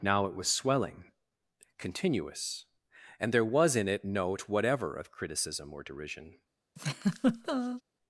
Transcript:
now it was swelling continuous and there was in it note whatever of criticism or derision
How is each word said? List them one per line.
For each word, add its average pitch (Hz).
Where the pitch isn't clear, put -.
now 101
it 92
was -
swelling 131
continuous 98
and 110
there 117
was 135
in 104
it 98
note 98
whatever 104
of -
criticism 76
or 71
derision 76